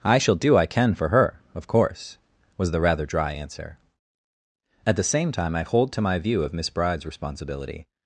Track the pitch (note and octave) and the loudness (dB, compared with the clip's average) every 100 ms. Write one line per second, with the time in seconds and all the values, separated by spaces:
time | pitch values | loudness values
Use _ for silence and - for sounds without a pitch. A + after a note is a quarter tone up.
0 | G#2 B2+ - F2+ C#3+ A2 E2 - B2 F#2+ | 4 4 4 2 4 4 4 2 2 0
1 | D#2+ A#2+ A#2 - _ F2+ - A2+ G#2 - | 2 4 2 -2 _ -14 0 2 2 -2
2 | - - _ _ _ - F#2 E2 E2+ D#2 | -18 -20 _ _ _ -4 -2 2 2 2
3 | D2 E2+ D2+ D2 C#2+ - D#2 D#2 _ _ | -2 -2 -2 -6 -12 -12 -14 -16 _ _
4 | _ _ _ _ _ _ _ _ - G#2 | _ _ _ _ _ _ _ _ -2 0
5 | F#2+ D3+ E3+ - E2+ E2 D#2+ A#2 C3 - | 0 0 -2 -2 -2 -2 0 2 2 0
6 | G2+ F2+ F#2+ A2 D2 E2 E2 - F2 E2 | -2 0 0 -2 -2 -4 -6 -2 -2 -2
7 | D#2 - D2 C#2+ C#2+ C#2 C2+ D#2 - _ | -8 -10 -10 -8 -10 -8 -8 -12 -16 _